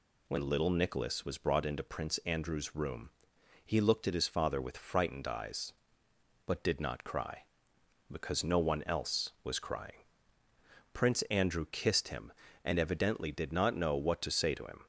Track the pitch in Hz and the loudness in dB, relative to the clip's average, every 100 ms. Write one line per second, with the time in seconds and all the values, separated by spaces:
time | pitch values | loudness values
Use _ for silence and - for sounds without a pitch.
0 | _ _ _ 71 69 71 85 87 82 69 | _ _ _ -4 0 2 4 4 2 0
1 | 60 - - 71 73 73 73 71 - - | -2 -4 -6 -4 2 2 2 -4 -6 -6
2 | 78 - - 82 80 76 - 76 73 58 | -4 -2 -2 -2 -2 -4 -4 -4 -4 -4
3 | 57 _ _ _ _ - - 107 104 110 | -12 _ _ _ _ -20 0 4 4 4
4 | - 85 - - 78 69 65 - - 92 | 2 0 0 2 2 2 -4 -10 -2 0
5 | 90 67 64 57 55 - - _ _ _ | 0 -2 -6 -6 -6 -8 -10 _ _ _
6 | _ _ _ _ - 87 90 71 69 60 | _ _ _ _ -4 0 2 2 -2 -4
7 | - 73 - - - _ _ _ _ _ | -4 -4 -4 -10 -16 _ _ _ _ _
8 | _ - - 85 78 87 80 76 78 82 | _ -10 -4 -2 2 4 4 0 0 -4
9 | - - - _ - 65 - 55 - - | -2 -4 -6 _ -6 -6 -4 -6 -8 -18
10 | - _ _ _ _ _ _ - _ - | -20 _ _ _ _ _ _ -20 _ 2
11 | 123 120 - 101 92 82 78 - 113 - | 2 2 2 4 4 2 -4 0 2 2
12 | - 62 55 - - - - 87 82 85 | -2 -10 -12 -20 -20 -8 0 2 2 2
13 | 98 - 80 73 78 85 107 87 82 71 | 2 0 -4 -2 -2 2 2 2 0 2
14 | 73 85 78 - 82 67 - - | 0 0 -2 0 0 -2 -8 -14